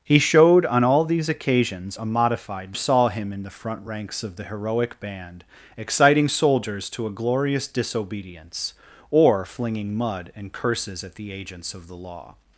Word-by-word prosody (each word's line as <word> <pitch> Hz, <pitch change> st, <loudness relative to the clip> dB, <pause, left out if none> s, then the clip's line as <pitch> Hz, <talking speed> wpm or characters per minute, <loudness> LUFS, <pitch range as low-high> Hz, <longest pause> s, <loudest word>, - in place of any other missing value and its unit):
He 150 Hz, 0 st, +6 dB
showed 165 Hz, +4 st, +7 dB
on 125 Hz, 0 st, +2 dB
all 140 Hz, +6 st, +4 dB
these 165 Hz, -1 st, -1 dB
occasions 120 Hz, -, -1 dB
a 115 Hz, -, -9 dB
modified 110 Hz, -4 st, -2 dB
saw 125 Hz, +1 st, +3 dB
him 105 Hz, -2 st, -7 dB
in 100 Hz, 0 st, -9 dB
the 95 Hz, -, -13 dB
front 110 Hz, 0 st, -10 dB
ranks 105 Hz, -2 st, -8 dB
of 100 Hz, -6 st, -10 dB
the -, -, -10 dB
heroic 110 Hz, +3 st, -4 dB
band 90 Hz, -4 st, -12 dB, 0.3 s
exciting 140 Hz, +7 st, +4 dB
soldiers 120 Hz, -9 st, 0 dB
to 115 Hz, -, -7 dB
a 110 Hz, -, -6 dB
glorious 135 Hz, +5 st, -1 dB
disobedience 100 Hz, -9 st, -6 dB, 0.4 s
or 150 Hz, -, +5 dB
flinging 110 Hz, -1 st, -6 dB
mud 105 Hz, -6 st, -5 dB
and 100 Hz, -3 st, -13 dB
curses 115 Hz, -7 st, -4 dB
at 95 Hz, -2 st, -14 dB
the 105 Hz, -2 st, -12 dB
agents 95 Hz, -2 st, -10 dB
of 90 Hz, -3 st, -17 dB
the 90 Hz, 0 st, -16 dB
law. 90 Hz, -1 st, -15 dB
110 Hz, 165 wpm, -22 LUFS, 95-125 Hz, 0.4 s, showed